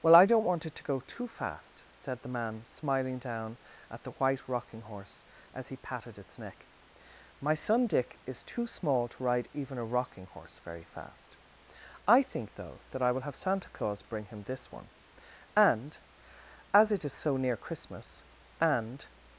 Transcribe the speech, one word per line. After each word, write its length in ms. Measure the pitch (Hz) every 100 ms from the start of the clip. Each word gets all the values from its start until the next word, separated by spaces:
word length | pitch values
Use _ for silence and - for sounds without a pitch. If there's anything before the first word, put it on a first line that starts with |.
"Well, 120 | 165
I 100 | 170
don't 200 | 196 196
want 200 | 180 170
it 80 | 160
to 80 | -
go 160 | - 135
too 280 | - - 247
fast," 580 | - 110 78 - - -
said 300 | - - 123
the 100 | 127
man, 300 | 127 113 110
smiling 560 | 117 - 147 135 131 127
down 400 | 127 113 110 117 - - -
at 100 | 113
the 120 | -
White 340 | - 135 135 -
Rocking 340 | 123 - 113
Horse 440 | 110 104 95 - - - -
as 140 | - 127
he 100 | 135
patted 400 | - 123 120 107
its 220 | 95 -
neck, 300 | 104 - - - - - - - - -
"My 140 | 139
son 320 | 156 - 233
Dick 380 | 240 143 - -
is 180 | - 127
too 240 | - - 240
small 420 | - 160 131 120
to 160 | -
ride 260 | 127 123 -
even 240 | 147 135 131
a 80 |
rocking 400 | 113 123 123 -
horse 340 | 92 - 82 -
very 260 | - 85
fast. 520 | 82 82 - - - - - - - - - - -
I 140 | 247
think, 320 | 262 - 110
though, 260 | - 87 67 -
that 100 | 131
I 100 | 123
will 160 | 127 135
have 80 | -
Santa 320 | 190 196 -
Claus 340 | - 110 104
bring 240 | - 110 107
him 180 | 107
this 280 | 101 131 -
one. 180 | 117 - - - - - - -
And, 460 | - 196 110 139 - - - - - - - -
as 200 | 202 214
it 120 | 202
is 80 | 143
so 240 | - 156 135
near 220 | 131 117
Christmas, 680 | - 160 - 92 - - - - - -
and 480 | 165 127 110 135 - - -